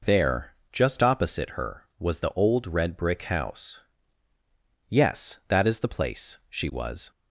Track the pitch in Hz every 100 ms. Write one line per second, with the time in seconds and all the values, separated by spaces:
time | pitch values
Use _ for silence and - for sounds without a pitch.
0 | - 101 71 62 - _ _ - 127 -
1 | 123 131 82 - 67 - 58 - _ _
2 | 87 82 82 - 104 123 98 82 85 82
3 | 85 87 - 85 57 - - - _ _
4 | _ _ _ _ _ _ _ _ _ 117
5 | 113 - - - _ 95 104 113 117 -
6 | 69 - - - _ - 76 64 58 60
7 | - _ _